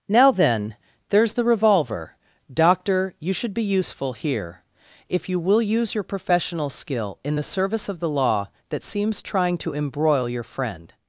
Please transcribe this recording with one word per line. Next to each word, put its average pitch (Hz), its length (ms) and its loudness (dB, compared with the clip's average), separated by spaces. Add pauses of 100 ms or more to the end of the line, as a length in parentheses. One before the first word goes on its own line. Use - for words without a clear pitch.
Now 254 240 6
then, 120 440 2 (340)
there's 220 240 2
the 240 100 -2
revolver. 185 720 2 (360)
Doctor, 185 680 2
you 175 140 -4
should 208 200 -4
be 226 100 -2
useful 190 500 -2
here; 104 500 -4 (460)
if 170 200 -2
you 180 100 0
will 196 220 2
use 220 340 0
your 208 80 -2
professional 170 680 -2
skill 113 540 -6
in 147 120 -2
the 147 80 -2
service 196 460 -4
of 180 120 -8
the 165 100 -2
law 120 380 0 (220)
that 147 140 -4
seems 208 380 -4
trying 180 360 0
to 160 160 -6
embroil 143 540 0
your 120 160 -4
friend. 90 500 -6 (140)